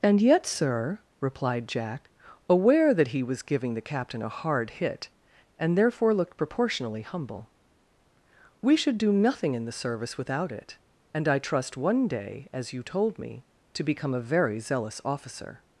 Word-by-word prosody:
"And 205 0 +7
yet, 290 - +6
sir," 150 - -1 0.2
replied 125 -3 -2
Jack, 115 +3 -6 0.4
aware 260 - +7
that 155 - +3
he 135 +2 -2
was 130 0 -4
giving 130 -5 -2
the 110 - -5
captain 125 -2 -6
a 110 - -5
hard 130 -3 -2
hit, - - -3 0.5
and 165 +3 +1
therefore 225 +1 +5
looked 180 -3 -1
proportionally 145 - -2
humble, 115 - -9 1.1
"we 275 +7 +7
should 305 -7 +2
do 210 -1 +3
nothing 200 - +3
in 115 -2 -4
the 115 - -7
service 120 -1 -5
without - - -3
it - - -13 0.4
and 155 0 -1
I 140 -2 +4
trust 130 -1 -2
one 205 - +2
day, 120 - -7
as 125 -2 -6
you 125 -1 -8
told 205 - -1
me, 120 +3 -12 0.3
to - - -3
become 150 -2 -2
a 125 - -2
very 120 -4 +1
zealous 115 -2 -4
officer." 140 -2 -7
140 Hz, 165 wpm, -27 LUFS, 120-200 Hz, 1.1 s, And